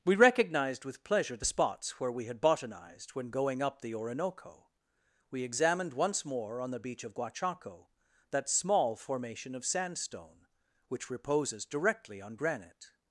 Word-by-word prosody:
We 185 +1 +6
recognized 200 - +7
with 135 -2 -10
pleasure 205 -12 +1
the - - -6
spots - - +1
where 125 - -1
we 120 -1 -5
had 120 0 -9
botanized 110 - 0
when 125 -3 -6
going 135 +1 0
up 140 0 -1
the 115 -2 -7
Orinoco. 120 +12 -6 0.6
We 130 -1 -5
examined 165 +8 +2
once 190 -2 +1
more 125 -3 -5
on 125 0 -4
the 125 - -5
beach 125 -1 -8
of - - -10
Guachaco 120 - -5 0.4
that 140 0 -1
small 180 - +4
formation 130 +1 -6
of 125 -1 -8
sandstone, 90 - -3 0.4
which - - -7
reposes 125 -4 -1
directly 145 - 0
on 105 +3 -13
granite. 140 - -4
130 Hz, 155 wpm, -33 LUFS, 115-165 Hz, 0.6 s, recognized